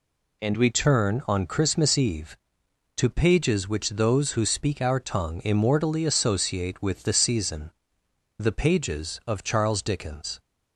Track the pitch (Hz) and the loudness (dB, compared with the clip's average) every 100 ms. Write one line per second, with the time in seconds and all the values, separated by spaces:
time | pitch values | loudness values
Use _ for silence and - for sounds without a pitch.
0 | _ _ _ _ 107 104 120 - 147 131 | _ _ _ _ -4 2 2 4 4 4
1 | 101 113 - 101 90 - 156 - 147 - | 2 0 0 0 0 0 0 2 2 2
2 | 123 80 78 - _ _ _ _ _ - | 0 -2 -10 -18 _ _ _ _ _ -2
3 | 123 - 165 180 135 104 95 107 - 104 | 0 4 4 4 2 0 0 -4 -4 0
4 | 110 131 143 - 107 - 143 147 127 131 | 2 4 2 0 0 0 -2 -2 -2 -2
5 | - 104 82 85 107 104 110 151 160 156 | -2 -4 -2 -4 0 2 4 2 0 0
6 | 160 - 127 95 - 92 90 87 98 92 | 0 0 0 0 -2 -4 -6 -4 -4 -2
7 | - - - 117 92 80 78 _ _ _ | -2 0 2 0 -2 -6 -12 _ _ _
8 | _ _ _ - 110 - 147 180 139 76 | _ _ _ -2 -2 0 0 0 -2 -6
9 | 87 - - 104 - 110 107 107 - 92 | -8 -10 -6 -6 -2 0 0 -2 -2 -6
10 | 82 76 - - _ _ _ | -6 -10 -12 -14 _ _ _